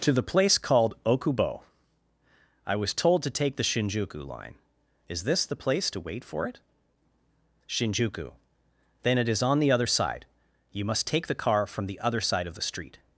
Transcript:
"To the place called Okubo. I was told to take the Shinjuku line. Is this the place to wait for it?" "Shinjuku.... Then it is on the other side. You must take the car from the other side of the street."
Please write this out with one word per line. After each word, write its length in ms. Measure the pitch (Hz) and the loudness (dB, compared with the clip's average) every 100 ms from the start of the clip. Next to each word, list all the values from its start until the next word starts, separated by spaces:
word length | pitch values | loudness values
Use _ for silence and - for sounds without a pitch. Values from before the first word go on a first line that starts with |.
"To 100 | - | 4
the 120 | 127 | 2
place 340 | 120 185 196 - | 2 2 4 2
called 380 | - 127 113 - | 4 4 4 0
Okubo. 560 | 113 165 156 120 82 - - _ _ _ _ _ _ _ _ _ | 0 2 0 0 0 -2 -14 _ _ _ _ _ _ _ _ _
I 100 | - | -4
was 180 | 104 104 | -2 0
told 280 | - 170 175 | 2 4 4
to 80 | 139 | 0
take 260 | - 143 | -2 -2
the 80 | 139 | 0
Shinjuku 640 | 110 117 104 107 98 76 | -2 0 0 -2 -4 -6
line. 300 | 69 60 50 - _ _ _ _ _ | -10 -10 -14 -18 _ _ _ _ _
Is 160 | 87 | -6
this 200 | 98 165 | -2 -2
the 100 | - | -2
place 360 | - - 151 - | -4 0 0 -2
to 80 | 98 | -6
wait 240 | 82 104 | -6 -8
for 240 | - 156 226 | -6 -4 -4
it?" 120 | - _ _ _ _ _ _ _ _ _ _ - | -6 _ _ _ _ _ _ _ _ _ _ -8
"Shinjuku.... 680 | - 117 101 117 98 69 - _ _ _ _ _ _ | -2 -2 0 -2 -2 -12 -14 _ _ _ _ _ _
Then 160 | 123 127 | 0 2
it 100 | 117 | 2
is 140 | 104 | 2
on 160 | 127 143 | 2 4
the 120 | 143 | 4
other 140 | 123 | 4
side. 400 | 117 - 82 60 - _ _ _ _ | 2 0 0 -4 -12 _ _ _ _
You 140 | 101 | -6
must 200 | 104 107 | -2 -2
take 220 | - 160 | 0 -2
the 100 | - | -2
car 320 | - 123 107 101 | -4 2 2 0
from 200 | - 98 | -4 -6
the 120 | 98 | -4
other 220 | 117 113 | -2 -2
side 260 | - 92 87 | -2 -2 -4
of 80 | |
the 60 | 82 | -6
street." 380 | - - 73 - _ | -8 -8 -12 -18 _